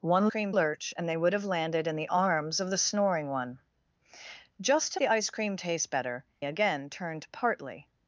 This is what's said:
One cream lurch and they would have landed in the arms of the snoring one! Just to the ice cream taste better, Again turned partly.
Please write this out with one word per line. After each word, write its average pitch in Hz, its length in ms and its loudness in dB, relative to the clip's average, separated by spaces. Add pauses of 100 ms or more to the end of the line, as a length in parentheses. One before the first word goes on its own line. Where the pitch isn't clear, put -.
One 185 260 6
cream 214 260 0
lurch 160 460 0
and 170 140 -2
they 165 80 0
would 175 160 4
have 208 100 -2
landed 165 420 0
in 156 120 0
the 156 100 -4
arms 165 540 2
of 185 100 -2
the 185 80 0
snoring 185 520 0
one! 127 280 -4 (1000)
Just 277 320 2
to 381 80 -6
the 294 80 2
ice 220 240 2
cream 208 260 -4
taste 170 360 -2
better, 127 320 -2 (200)
Again 151 440 0
turned 160 440 -8
partly. 139 560 -4 (180)